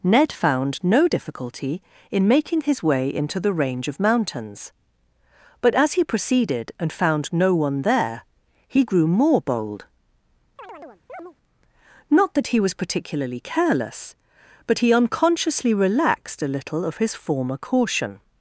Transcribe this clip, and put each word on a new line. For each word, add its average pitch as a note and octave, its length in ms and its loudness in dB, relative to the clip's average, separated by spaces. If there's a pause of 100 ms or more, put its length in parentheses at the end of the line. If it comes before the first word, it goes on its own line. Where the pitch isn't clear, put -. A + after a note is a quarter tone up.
Ned A#3+ 280 4
found C3+ 500 -2
no A#3 260 4
difficulty C#3 760 -6 (280)
in G3 180 2
making D4 340 2
his D4 200 -2
way C3+ 320 0
into D3 240 -4
the G3+ 140 0
range C3+ 380 -2
of C#3 100 -10
mountains, F#3 720 -2 (880)
but B3 160 2
as D4 180 2
he F4 140 0
proceeded G3+ 720 -2
and D#3+ 120 -2
found D#3 420 0
no F3+ 200 2
one C#3+ 280 0
there C#3+ 420 -2 (420)
he C4 200 0
grew E3 220 2
more A#3 340 4
bold. A2 440 -4 (2250)
Not F#4 240 4
that F#3 140 0
he A#3 120 2
was G3 140 0
particularly C#3+ 680 -6
careless, - 760 -2 (500)
but - 140 0
he A#3 140 4
unconsciously B3+ 800 2
relaxed G3+ 680 0
a C#3 100 -2
little D3+ 320 -6
of E3 140 -6
his A3+ 160 -2
former C3 440 -4
caution. B2+ 640 -2 (200)